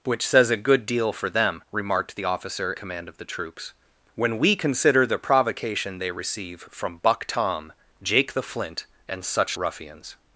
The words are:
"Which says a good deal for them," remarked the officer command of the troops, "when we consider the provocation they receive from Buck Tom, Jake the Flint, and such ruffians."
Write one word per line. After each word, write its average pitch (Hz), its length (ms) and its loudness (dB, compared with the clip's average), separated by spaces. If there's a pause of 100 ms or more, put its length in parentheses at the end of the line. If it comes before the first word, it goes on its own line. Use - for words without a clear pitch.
"Which 120 220 -2
says 127 240 8
a 117 80 4
good 120 280 4
deal 113 280 0
for - 160 -4
them," 92 420 0
remarked 101 440 -2
the 98 100 -6
officer 92 500 -4
command 87 340 -8
of - 100 -18
the 87 60 -12
troops, - 500 -10 (400)
"when 113 240 0
we 196 180 4
consider 131 480 4
the 110 140 0
provocation 113 800 0
they 92 120 -4
receive 87 600 -8
from 85 280 -6
Buck 113 280 2
Tom, 85 460 -2 (300)
Jake 117 300 2
the 131 100 -2
Flint, 87 440 -8 (200)
and 92 180 -8
such - 340 -2
ruffians." 80 600 -8 (200)